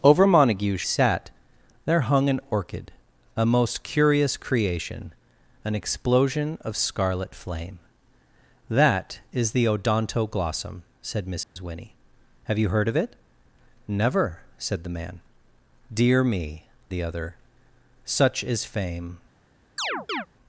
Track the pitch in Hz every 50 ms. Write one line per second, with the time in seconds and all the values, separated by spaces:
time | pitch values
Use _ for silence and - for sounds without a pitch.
0 | - 143 147 160 196 196 185 160 139 120 107 95 104 101 98 90 - - - -
1 | 131 113 92 - - - - - _ _ _ _ _ _ _ _ _ 156 165 170
2 | 123 104 143 135 139 139 135 131 - - 110 104 95 - - 92 90 - - -
3 | _ _ _ _ _ _ _ - 113 117 120 123 123 113 - - _ - - 151
4 | 151 151 147 143 147 135 - - - - 135 120 107 92 87 85 - - 90 87
5 | 85 87 - _ _ _ _ _ _ _ _ _ _ 110 107 104 - - - -
6 | _ 127 123 127 135 135 127 151 147 151 160 - - 113 104 - - - - -
7 | 98 92 92 90 95 - - - - 95 85 80 82 90 95 85 _ _ _ _
8 | _ _ _ _ _ _ _ _ _ _ _ _ _ - 113 123 151 139 104 92
9 | - _ - - - _ - 127 117 107 - 127 117 113 107 101 98 120 107 110
10 | 110 - - 120 110 104 - 101 87 82 80 - - 90 90 90 - _ _ _
11 | - - - 110 90 92 90 85 - _ _ - 92 85 82 82 - - - _
12 | _ _ _ _ _ _ _ _ - - 107 104 110 92 104 107 104 110 113 151
13 | 214 - - _ _ _ _ _ _ _ _ _ _ - _ _ - - 104 101
14 | 107 123 156 196 151 95 82 - - - - _ - - 104 87 85 90 87 85
15 | 85 87 90 87 - - _ _ _ _ _ _ _ _ _ _ _ - 113 107
16 | 120 123 127 127 131 127 107 90 80 78 78 80 _ _ _ _ _ _ 92 90
17 | 85 85 82 85 82 82 - - _ _ _ _ _ _ _ _ _ _ _ _
18 | _ - - - 139 127 - - - - 120 110 - - - 107 95 90 85 87
19 | 85 85 90 - _ _ _ _ _ _ _ _ _ _ _ - - 719 440 370
20 | 605 - 392 381 294 _ _ _ _